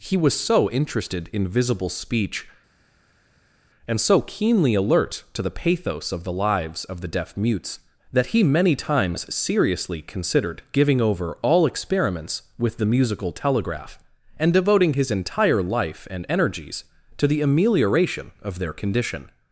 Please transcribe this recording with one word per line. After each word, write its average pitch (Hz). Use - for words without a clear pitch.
He 190
was 156
so 185
interested 110
in 101
visible 107
speech, -
and 113
so 185
keenly 202
alert 104
to -
the 92
pathos 104
of 85
the 90
lives 92
of 90
the 90
deaf 85
mutes, 104
that 123
he 226
many 165
times 104
seriously 92
considered 90
giving 139
over 90
all 165
experiments 113
with 117
the 107
musical 107
telegraph 90
and 165
devoting 185
his 135
entire 113
life 92
and 92
energies 98
to 147
the 147
amelioration 147
of 90
their 82
condition. 101